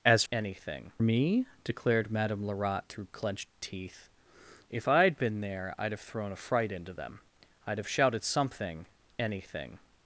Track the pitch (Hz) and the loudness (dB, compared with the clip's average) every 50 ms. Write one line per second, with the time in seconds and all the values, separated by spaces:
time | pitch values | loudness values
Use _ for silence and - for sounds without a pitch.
0 | _ 120 117 113 - - - 113 107 101 95 - - - 76 67 57 87 - - | _ 8 8 8 6 0 -2 -2 -2 -4 -6 -8 -8 -10 -10 -8 -12 -16 -2 2
1 | 113 113 113 120 139 165 202 247 254 - - - _ - - - - 127 117 113 | 4 4 6 4 4 4 2 2 0 -2 -10 -10 _ -6 -6 0 2 4 4 4
2 | 107 104 110 110 107 107 107 101 104 104 101 98 101 98 98 95 - _ - - | 2 2 0 0 0 0 0 -2 -2 -4 -2 0 0 0 0 -2 -4 _ -12 -12
3 | 101 - - - - 104 95 95 - _ _ _ - - - 92 92 92 - - | -12 -12 -10 -4 -4 -4 -4 -4 -10 _ _ _ -12 -10 -8 -10 -10 -10 -14 -18
4 | - _ _ _ _ _ _ - - - - - - _ - 117 - 131 139 160 | -20 _ _ _ _ _ _ -20 -20 -20 -20 -20 -14 _ -8 -4 2 4 6 6
5 | 185 190 156 - 131 113 107 104 104 101 98 95 92 95 - - 104 107 107 - | 6 6 4 2 0 0 0 -2 -4 -4 -4 -6 -6 -6 -6 -4 -4 -4 -4 -6
6 | - - - 113 104 101 95 - - - 127 120 113 104 98 87 85 90 87 78 | -10 -8 -6 -6 -4 -4 -6 -8 -4 0 2 2 2 0 -4 -8 -8 -10 -10 -10
7 | 69 60 - - _ _ _ _ - _ _ _ _ - 107 104 101 - - - | -10 -10 -12 -16 _ _ _ _ -20 _ _ _ _ -6 -4 -4 -4 -4 2 4
8 | 139 131 113 107 - - - 147 139 127 - - - 90 85 80 85 - _ _ | 4 4 4 0 -4 0 0 0 0 0 -2 -6 -6 -6 -6 -10 -14 -16 _ _
9 | _ _ _ - 117 107 104 95 - - - 80 69 62 - - - _ _ _ | _ _ _ -4 -4 -2 -2 -6 -8 -8 -10 -10 -10 -10 -14 -20 -20 _ _ _
10 | _ | _